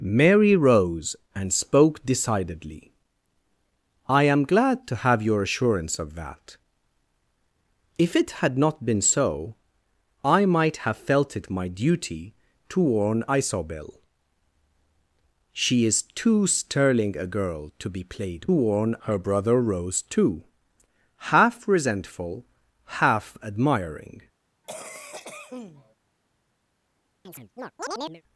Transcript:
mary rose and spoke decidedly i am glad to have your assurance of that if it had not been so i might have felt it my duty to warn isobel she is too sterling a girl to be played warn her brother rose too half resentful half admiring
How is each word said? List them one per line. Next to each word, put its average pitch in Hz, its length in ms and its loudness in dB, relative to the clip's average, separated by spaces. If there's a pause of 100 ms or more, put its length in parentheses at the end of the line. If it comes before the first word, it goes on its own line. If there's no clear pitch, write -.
mary 185 520 6
rose 98 600 4 (200)
and 95 180 -4
spoke 151 500 4
decidedly 85 920 -4 (1120)
i 139 140 4
am 143 220 4
glad 247 420 2
to 127 80 -4
have 120 260 2
your 107 220 0
assurance 95 560 -2
of 78 160 -10
that 78 420 -16 (1400)
if 175 160 2
it - 260 0
had 131 160 0
not 151 260 0
been 110 200 0
so 95 540 -2 (680)
i 185 220 4
might 160 420 0
have 110 80 -2
felt 139 400 0
it - 140 -10
my 92 160 -4
duty 95 680 -4 (360)
to - 100 -2
warn 113 480 2
isobel 87 720 -4 (1500)
she 123 320 0
is 110 200 0
too 214 440 0
sterling 123 680 0
a 87 80 -4
girl 90 540 -6
to 107 100 -8
be 90 140 -10
played 90 480 -10
warn 113 440 2 (140)
her 104 100 0
brother 101 420 0
rose 92 420 -4
too 113 420 -2 (720)
half 208 500 2
resentful 110 800 -4 (380)
half - 580 0
admiring 107 800 -4 (4000)